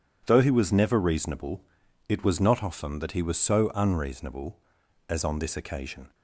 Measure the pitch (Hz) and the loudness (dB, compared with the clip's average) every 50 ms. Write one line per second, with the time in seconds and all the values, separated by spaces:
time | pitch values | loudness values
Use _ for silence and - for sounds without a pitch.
0 | _ _ _ _ _ - 113 127 127 143 131 120 107 85 104 98 107 104 120 110 | _ _ _ _ _ 4 6 6 6 6 4 4 4 4 4 4 4 4 2 2
1 | 87 87 80 78 - 80 73 69 69 69 90 95 _ _ _ _ _ _ _ _ | 2 2 0 0 -2 -6 -6 -6 -6 -8 -8 -10 _ _ _ _ _ _ _ _
2 | _ - 107 92 - 101 87 80 95 104 120 - 107 92 - - - 73 73 76 | _ -4 -4 0 2 0 2 4 4 4 4 2 0 -8 -8 -8 -8 -6 -6 -6
3 | 76 78 - 90 85 82 82 - - - 104 107 110 107 - 101 104 101 90 80 | -8 -6 -4 -4 -2 -2 -2 -2 0 2 2 2 2 0 0 0 0 0 0 0
4 | 73 67 62 - - 67 64 67 69 85 - _ _ _ _ _ _ _ _ _ | -2 -4 -8 -10 -12 -10 -10 -8 -10 -10 -12 _ _ _ _ _ _ _ _ _
5 | _ - 85 80 - 78 76 76 78 76 - 78 - - - 71 67 - - - | _ -6 -4 -2 -2 -2 -2 -2 -4 -6 -6 -10 -8 -8 -10 -8 -8 -10 -12 -16
6 | 65 - _ _ | -18 -20 _ _